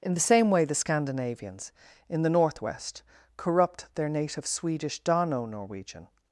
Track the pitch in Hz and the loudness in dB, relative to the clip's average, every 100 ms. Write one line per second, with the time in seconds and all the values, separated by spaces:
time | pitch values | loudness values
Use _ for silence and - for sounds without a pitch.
0 | 190 175 - 233 220 185 151 147 - 151 | -2 0 6 6 6 4 2 0 0 0
1 | 143 131 123 117 101 95 - _ - - | 0 -2 -4 -6 -10 -12 -16 _ -20 -20
2 | _ 165 160 170 160 - 110 - - - | _ 0 4 4 4 0 -8 -8 -12 -14
3 | _ _ _ - 180 170 175 - - - | _ _ _ -6 0 4 2 0 -12 -4
4 | 151 151 151 - - - 170 156 151 - | -2 -2 -4 -6 -8 -4 -2 -2 -4 -4
5 | - 170 175 131 113 107 98 98 92 87 | 0 2 2 -2 -4 -8 -10 -10 -12 -18
6 | 87 _ _ | -20 _ _